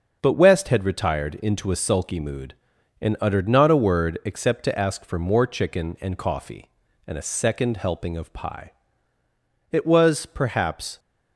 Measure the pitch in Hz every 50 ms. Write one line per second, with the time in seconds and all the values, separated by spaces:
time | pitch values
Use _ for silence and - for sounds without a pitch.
0 | _ _ _ _ - 135 - 131 170 196 190 - - - 131 110 92 98 92 -
1 | - 87 78 76 73 73 - - - 107 107 - - 98 90 - - - 107 92
2 | 87 - 92 82 73 73 69 67 67 64 - _ _ _ _ _ _ _ _ _
3 | - 113 107 - - 107 98 101 90 107 120 135 147 156 160 147 113 98 90 85
4 | 82 82 82 - _ 107 - - - 127 117 - - 139 - - 98 98 - -
5 | - - - 85 85 90 104 117 123 - - - 95 82 - 90 82 82 85 _
6 | - 95 92 - - 92 76 69 - - 53 50 - _ _ _ _ _ _ _
7 | _ - 78 73 - - - - - 113 110 - 127 120 113 95 - 95 85 -
8 | - 87 85 82 80 _ _ - - - - - - 85 _ _ _ _ _ _
9 | _ _ _ _ _ _ _ _ _ _ _ _ _ _ - 160 - 165 165 165
10 | 165 165 151 - - - _ - 139 117 - 113 90 80 - - - - - _
11 | _ _ _ _ _ _ _